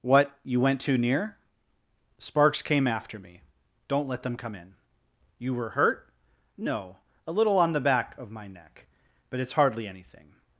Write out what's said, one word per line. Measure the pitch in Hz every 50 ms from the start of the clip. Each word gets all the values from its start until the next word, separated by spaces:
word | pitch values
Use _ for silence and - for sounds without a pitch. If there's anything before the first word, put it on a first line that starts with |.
"What, | - 123 135 139 143 - - _ _
you | 135 123 123
went | 123 135 139 135
too | - - 131
near?" | 127 120 120 127 156 208 220 - _ _ _ _ _ _ _ _ _ _ _ _ _ _ _ _
"Sparks | _ - - _ 151 147 151 147 -
came | - - 151 143 135
after | 127 113 107 - - - 104
me. | 95 90 87 87 _ _ _ _ _ _ _ _ _
Don't | - 139 143 147
let | 131 127 123
them | - 127 120
come | 117 - 113 107
in" | 92 87 95 98 _ _ _ _ _ _ _ _ _ _ _ _
"You | _ 120 131 127
were | 120 117 110
hurt?" | - 139 151 220 262 - _ _ _ _ _ _ _ _ _ _ _
"No. | - 208 151 131 107 95 92 92 _ _ _ _ _ _
A | -
little | 170 202 220 214 202
on | 185 170 165
the | 160 147
back | 127 143 131 123 113 - -
of | - 127 101
my | 110 110 104
neck, | 101 95 87 82 78 _ - - _ _ _ _ _ _ _ _ _
but | - 127
it's | 127 127 -
hardly | 156 143 135 117 117 110
anything." | 101 92 92 90 - - - 78 76 95 _ _ _ _